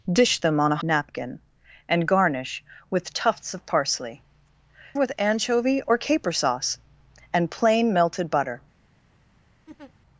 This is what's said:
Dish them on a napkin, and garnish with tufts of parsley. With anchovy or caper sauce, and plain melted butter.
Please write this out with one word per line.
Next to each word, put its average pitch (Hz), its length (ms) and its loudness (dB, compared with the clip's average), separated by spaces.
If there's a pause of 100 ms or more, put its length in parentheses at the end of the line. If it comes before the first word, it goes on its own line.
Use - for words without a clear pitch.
(100)
Dish 233 280 2
them 156 200 0
on 151 120 2
a 151 120 -2
napkin, 143 580 -4 (480)
and 170 180 0
garnish 160 560 0 (300)
with 180 220 -4
tufts - 420 -4
of 175 100 -16
parsley. 135 560 -4 (760)
With 277 200 0
anchovy 240 680 0
or 233 140 2
caper 233 360 0
sauce, 131 440 -2 (560)
and 175 160 2
plain 226 440 2
melted 170 360 2
butter. 131 320 -2 (1600)